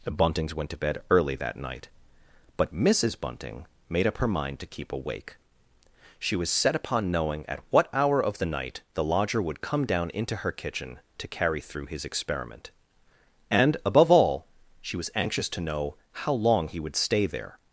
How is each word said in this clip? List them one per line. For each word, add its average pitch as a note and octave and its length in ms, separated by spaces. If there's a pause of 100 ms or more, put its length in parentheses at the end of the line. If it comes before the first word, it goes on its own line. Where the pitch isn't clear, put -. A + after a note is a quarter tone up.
The - 80
Buntings D#2+ 440
went D#2 160
to - 60
bed D2+ 220 (100)
early D2+ 260
that B1+ 220
night. B1+ 320 (680)
But D#2 160
Missus D3 420
Bunting A#1+ 500 (240)
made F2+ 180
up G#2 100
her B2 100
mind C#2+ 320
to - 60
keep - 260
awake. C2 440 (840)
She - 160
was F2 140
set - 260
upon A2 360
knowing D#2 360
at - 220
what D#3+ 240
hour C#3 300
of G2+ 140
the F#2+ 80
night C#2 380 (120)
the E2 100
lodger G2 380
would D#2 200
come D3 240
down F2 260
into A2+ 260
her F#2 140
kitchen - 480 (180)
to - 100
carry D#2+ 340
through C#2+ 260
his D2 180
experiment, B1 680 (760)
and, B2 360
above D3 260
all, E2 340 (360)
she - 160
was F2 180
anxious F2+ 340
to - 120
know D2+ 340 (160)
how - 220
long A2 340
he E2+ 120
would D2+ 180
stay G#2 280
there. A1 340 (140)